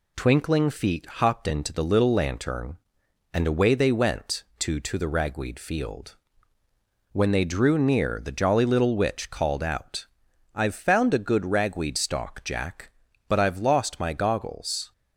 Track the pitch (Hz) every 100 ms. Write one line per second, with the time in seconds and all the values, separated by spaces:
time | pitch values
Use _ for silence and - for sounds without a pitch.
0 | _ - 123 143 - 156 151 - 107 82
1 | - - 117 117 - 76 71 - 80 107
2 | 123 110 71 62 - 62 62 80 _ _
3 | _ _ _ 85 80 78 104 127 135 113
4 | 117 58 - - _ _ - 76 - 95
5 | 85 80 76 67 64 60 - 80 62 50
6 | - _ _ _ _ _ _ _ _ _
7 | _ 98 101 98 90 90 131 156 139 127
8 | 69 57 69 69 95 107 123 123 123 110
9 | 92 - - - 78 71 80 71 - -
10 | - _ _ _ _ 107 110 - - 202
11 | 254 135 98 113 92 101 104 90 78 -
12 | - 67 57 - - 62 73 - - _
13 | _ _ _ 101 98 92 117 147 - -
14 | 85 78 101 113 - - - - - _
15 | _